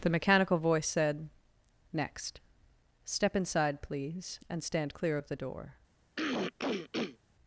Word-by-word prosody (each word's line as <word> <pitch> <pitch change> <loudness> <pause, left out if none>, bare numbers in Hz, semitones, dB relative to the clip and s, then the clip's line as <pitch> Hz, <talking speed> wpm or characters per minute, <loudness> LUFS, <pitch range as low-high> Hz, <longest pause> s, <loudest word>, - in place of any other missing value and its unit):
The 175 - +3
mechanical 190 +2 +6
voice 160 -1 +3
said, 155 -1 +1 0.6
"Next. - - -4 0.6
Step 205 0 +1
inside, 155 -6 +2
please, 150 +6 -6
and 165 -3 -5
stand 155 -4 -1
clear 160 -4 0
of 145 0 -5
the 145 - -4
door." 130 -1 -9
160 Hz, 115 wpm, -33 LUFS, 145-175 Hz, 0.6 s, mechanical